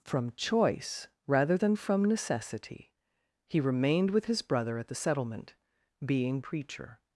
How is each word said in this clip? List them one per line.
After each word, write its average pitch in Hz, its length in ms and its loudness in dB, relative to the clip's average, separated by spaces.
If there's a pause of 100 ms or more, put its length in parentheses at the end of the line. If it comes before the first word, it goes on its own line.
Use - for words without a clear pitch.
From 123 320 -2
choice - 720 0 (200)
rather 143 300 4
than 208 200 4
from 202 280 0
necessity, - 880 -2 (540)
he 165 140 0
remained 139 500 2
with 208 160 0
his 226 160 -2
brother 117 360 -2
at 117 100 -8
the - 60 -10
settlement, 131 600 -2 (500)
being 131 380 0
preacher. 131 580 -10 (160)